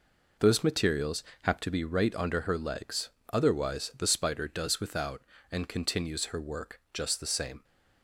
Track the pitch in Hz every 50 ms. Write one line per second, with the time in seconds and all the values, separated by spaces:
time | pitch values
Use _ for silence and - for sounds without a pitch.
0 | _ _ _ _ _ _ _ _ - 107 - - - 160 - - - 90 78 71
1 | 73 76 - - - - - _ - 90 85 - - 92 87 90 80 80 87 92
2 | 104 117 - - 87 87 82 85 80 92 87 80 80 76 65 - - - - -
3 | - - _ _ _ - - 117 151 143 87 71 69 67 67 73 - - - -
4 | 87 85 - - - 80 78 73 76 73 _ 87 - - - - 101 - - 82
5 | 71 71 67 - _ _ - - - _ - 90 87 - - 90 82 - - 95
6 | 85 80 78 78 - - - 85 76 73 76 80 78 _ - - _ _ - -
7 | 85 - - - - - - - - 65 - - _ _ _ _ _ _ _ _